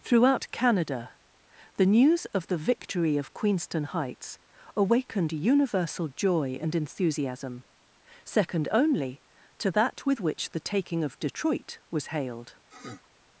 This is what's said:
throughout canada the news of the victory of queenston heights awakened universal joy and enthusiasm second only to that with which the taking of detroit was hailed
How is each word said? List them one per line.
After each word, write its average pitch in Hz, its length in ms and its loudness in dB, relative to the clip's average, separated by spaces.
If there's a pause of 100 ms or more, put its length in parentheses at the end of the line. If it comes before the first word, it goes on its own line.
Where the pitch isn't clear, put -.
throughout 247 500 4
canada 165 600 0 (640)
the 190 100 4
news 254 480 6
of 180 140 -2
the - 100 0
victory 160 600 0
of 143 160 -4
queenston 180 520 -2
heights - 540 -6 (380)
awakened 196 560 0
universal 180 760 0
joy 151 520 0
and 160 140 -2
enthusiasm 139 880 -4 (600)
second 170 480 0
only 208 500 0 (360)
to 196 120 0
that 214 360 0
with 277 140 0
which - 300 -4
the 160 100 -4
taking 170 440 -2
of - 160 -6
detroit - 580 -4 (120)
was 151 180 -4
hailed 127 480 -8 (840)